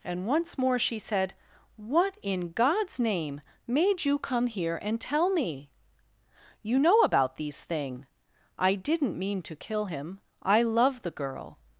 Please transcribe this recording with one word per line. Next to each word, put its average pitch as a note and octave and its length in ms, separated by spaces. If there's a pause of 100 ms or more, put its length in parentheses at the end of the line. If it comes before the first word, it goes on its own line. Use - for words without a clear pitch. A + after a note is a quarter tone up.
And F3+ 220
once D#4 320
more B3+ 220
she - 180
said: F#3+ 360 (420)
"What D4+ 460
in F3+ 320
God's F4 460
name E3 420 (260)
made F4 380
you C#4+ 120
come B3 300
here E3+ 340
and A3 180
tell D#4 300
me?" F3+ 400 (920)
"You A#3 160
know E4+ 220
about C#3+ 360
these D3+ 240
thing. C3+ 460 (520)
I F#3+ 160
didn't A3 440
mean G3 260
to D#3 120
kill G#3+ 300
him. F3 380 (200)
I G#3+ 200
love A#3+ 400
the E3+ 100
girl. C3 460 (220)